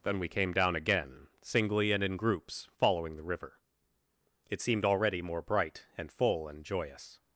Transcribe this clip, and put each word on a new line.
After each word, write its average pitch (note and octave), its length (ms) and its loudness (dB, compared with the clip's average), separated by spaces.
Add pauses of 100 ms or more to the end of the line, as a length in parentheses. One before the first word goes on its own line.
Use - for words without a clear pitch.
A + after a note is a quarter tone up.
Then G2+ 160 0
we F2+ 80 -2
came F#2+ 240 0
down F#2 240 4
again, D#2 520 0 (140)
singly G#2 500 2
and G2+ 120 2
in F#2+ 140 0
groups, G#2 500 -2 (100)
following E2+ 400 2
the D#2 120 -10
river. E2+ 300 -6 (920)
It - 120 -4
seemed G#2+ 220 0
already G2 380 2
more E2+ 220 -4
bright F#2+ 420 -2 (120)
and D#2 140 -8
full F2 360 0
and D2+ 180 -12
joyous. E2 560 -6 (140)